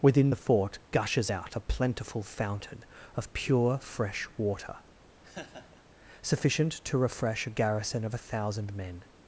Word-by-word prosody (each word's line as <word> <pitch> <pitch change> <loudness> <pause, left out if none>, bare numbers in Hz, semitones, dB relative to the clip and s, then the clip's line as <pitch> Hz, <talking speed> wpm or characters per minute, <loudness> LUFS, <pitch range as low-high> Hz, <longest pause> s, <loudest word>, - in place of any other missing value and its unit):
Within 140 -1 +8
the 130 - +3
fort 100 -1 +3
gushes - - +3
out - - -3
a - - -3
plentiful 125 -2 -2
fountain 100 0 -6 0.3
of - - -5
pure 125 0 +3
fresh 110 -6 -3
water, 100 -4 -2 1.5
sufficient 155 +2 +3
to 135 - +1
refresh 120 -3 +1
a 125 - -6
garrison 110 0 +1
of 110 - -4
a 120 - -5
thousand 105 -2 -3
men. 90 -2 -9
110 Hz, 135 wpm, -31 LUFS, 100-125 Hz, 1.5 s, Within